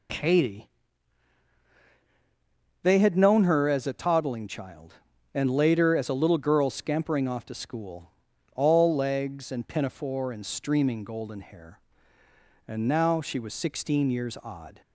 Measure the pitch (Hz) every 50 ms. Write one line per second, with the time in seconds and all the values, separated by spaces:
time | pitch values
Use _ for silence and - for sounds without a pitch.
0 | _ _ - - - 160 180 180 147 110 98 104 - _ _ _ _ _ _ _
1 | _ _ _ _ _ _ _ _ _ _ _ _ _ _ _ _ _ _ _ _
2 | _ _ _ _ _ _ _ _ _ _ _ _ _ _ _ _ - 180 190 196
3 | 208 208 170 180 196 196 214 220 196 180 165 147 143 147 143 135 123 143 123 -
4 | - 180 170 165 156 143 120 113 110 101 - - 95 92 85 80 82 85 - _
5 | _ _ _ _ _ _ _ 139 139 127 127 139 151 160 165 165 170 165 165 147
6 | 127 - 135 131 151 165 170 151 123 147 151 151 143 135 - - - - 147 160
7 | 160 - 156 143 135 127 127 120 - - 123 - - - - 113 104 95 87 87
8 | 85 _ _ _ _ _ _ _ _ _ _ - 139 151 165 170 170 170 160 139
9 | 135 135 139 139 139 139 139 139 135 - 135 120 117 - - 156 139 127 - -
10 | 151 135 131 135 131 127 120 107 101 - - - - 147 151 147 139 131 117 110
11 | 101 110 113 113 110 107 107 101 95 - 104 87 80 82 - _ _ _ _ _
12 | _ _ _ _ _ _ _ _ _ _ _ _ _ - 113 110 110 120 147 160
13 | 165 165 165 160 151 - - 127 113 107 - - - 160 - - - - 147 147
14 | 143 131 123 123 123 120 - - - 120 98 85 80 78 - - _ _